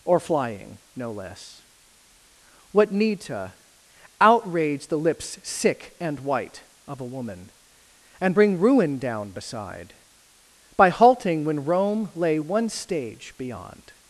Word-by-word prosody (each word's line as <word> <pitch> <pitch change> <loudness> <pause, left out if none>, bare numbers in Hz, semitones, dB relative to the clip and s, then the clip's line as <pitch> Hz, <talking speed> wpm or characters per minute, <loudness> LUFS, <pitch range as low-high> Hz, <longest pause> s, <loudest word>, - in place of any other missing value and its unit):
or 175 -1 +3
flying 120 - -5 0.2
no 120 -2 -9
less, 95 -4 -15 1.1
"What 210 0 +4
need 210 +1 0
to - - -10 0.7
outrage 170 -10 +3
the 160 - -2
lips 155 0 -3
sick - - -3
and 155 -5 -6
white 135 +1 -5 0.2
"Of 140 -1 -13
a 130 - -10
woman, 120 -8 -12 0.7
and 185 0 0
bring 205 -2 +4
ruin 200 - +3
down 110 -6 -6
beside, - - -13 0.8
"By 195 -2 +9
halting 215 -6 +4
when 150 -3 -3
Rome 195 +4 -1
lay 165 -2 0
one 210 +9 -2
stage 155 - -8
beyond?" 125 -4 -14
160 Hz, 125 wpm, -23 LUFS, 130-200 Hz, 1.1 s, By